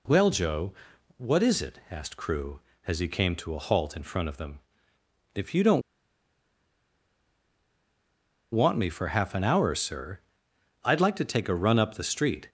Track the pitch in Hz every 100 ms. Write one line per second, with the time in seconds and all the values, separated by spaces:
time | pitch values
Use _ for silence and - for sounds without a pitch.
0 | - 160 202 - 85 78 95 - - _
1 | _ _ 120 160 240 208 67 - - 80
2 | 76 - - 76 71 73 _ _ - 82
3 | 87 - 92 87 - 76 - 90 76 82
4 | 76 95 80 69 73 71 _ _ _ _
5 | _ _ _ 101 95 170 208 160 - _
6 | _ _ _ _ _ _ _ _ _ _
7 | _ _ _ _ _ _ _ _ _ _
8 | _ _ _ _ _ 113 151 175 90 -
9 | 87 110 98 98 101 180 110 71 - 71
10 | 69 95 _ _ _ _ _ _ 117 135
11 | 190 202 151 120 - 87 101 117 110 -
12 | - - 147 76 -